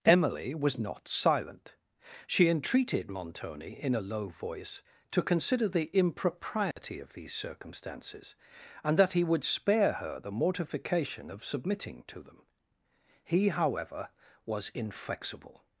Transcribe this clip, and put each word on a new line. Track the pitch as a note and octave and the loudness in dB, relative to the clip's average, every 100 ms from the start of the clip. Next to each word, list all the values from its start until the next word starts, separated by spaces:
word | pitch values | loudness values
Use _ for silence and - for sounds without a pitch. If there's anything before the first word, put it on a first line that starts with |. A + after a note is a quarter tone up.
Emily | - F3+ C#3+ D2+ F#2+ | 10 8 6 0 -4
was | D#3 C#3+ B2+ | 0 0 0
not | G#2 - - | -4 -4 -6
silent; | - E3 C#3 D#2 - - _ _ _ - - | 2 4 4 -2 -12 -20 _ _ _ -20 -20
she | - - E3 | -4 4 6
entreated | E3 - C4 B3+ A#2 F2+ | 6 2 2 2 -2 -2
Montoni, | F#2+ E2+ - F2 D2+ D#2+ - | -6 -8 -8 -8 -8 -10 -4
in | C#3+ | 0
a | A#2+ G2 | 0 0
low | A2 G2 | -4 -4
voice, | - F#2 E2 F2+ - _ _ _ | -6 -8 -6 -10 -14 _ _ _
to | - | -2
consider | - E3+ - B3 G#3+ | 2 0 2 0 2
the | E3 D#3 | 0 2
impropriety | G3 F3+ - F3+ - - A3 F#3+ - - D2 | 2 2 2 -2 -2 -6 -2 -2 -4 -8 -8
of | C#2 | -10
these | - D#2 | -12 -8
circumstances, | - E2+ D#2 E2 E2 - D2 - - - - _ - - - | -6 -6 -10 -12 -10 -10 -10 -12 -14 -16 -20 _ -20 -20 -4
and | D3+ D#3+ | 2 4
that | F#3 | 6
he | F3 | 4
would | E3+ D#3+ | 2 2
spare | - - - A3 F#3 | 2 0 2 4 2
her | - D#2+ C2+ | 0 -6 -6
the | G2+ | -6
mortification | G#2 E3+ F#3 D#3+ C#3 - F3 C#3 - D2+ | 0 0 0 -4 -6 0 0 0 -6 -10
of | G2+ | -10
submitting | - C3+ D#3 G3+ - B1 - | -6 -4 -2 -4 -6 -12 -14
to | F2 | -16
them; | D2 - _ _ _ _ _ _ _ _ | -16 -20 _ _ _ _ _ _ _ _
he, | - E3+ G3+ | 0 2 2
however, | D#3 D#3 F2+ E2 D#2 G2 _ - _ | 2 2 0 -4 -8 -10 _ -20 _
was | - G#2+ - | -6 -4 -4
inflexible. | - A2 - - - - - - - _ _ | -6 -6 -6 -6 -6 -6 -10 -16 -20 _ _